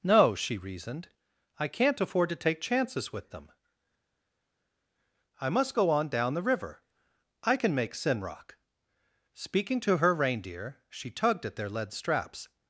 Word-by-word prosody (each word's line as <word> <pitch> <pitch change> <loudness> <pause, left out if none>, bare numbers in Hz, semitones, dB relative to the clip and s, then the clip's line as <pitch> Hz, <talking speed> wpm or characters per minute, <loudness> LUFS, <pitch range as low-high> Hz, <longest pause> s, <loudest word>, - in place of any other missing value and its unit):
"No," 210 +4 +8
she 115 - -3
reasoned, 95 - -10 0.5
"I - - 0
can't 265 -1 +2
afford 180 -2 +2
to 170 - -3
take 160 -1 0
chances 250 +7 -1
with - - -9
them. - - -15 1.9
I - - -2
must 270 0 +1
go 200 -9 +3
on 150 0 +2
down 125 0 0
the 170 - -2
river. 255 +4 -1 0.6
I 250 +3 +5
can 230 - +1
make 125 -4 -1
Sinrock." 110 - -4 0.8
Speaking 210 +6 -2
to 195 -4 +3
her 175 +3 +5
reindeer, 130 - -3
she 125 - -10
tugged 225 - +1
at - - -7
their 105 -2 -5
lead 105 0 -6
straps. - - -3
165 Hz, 150 wpm, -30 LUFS, -, 1.9 s, No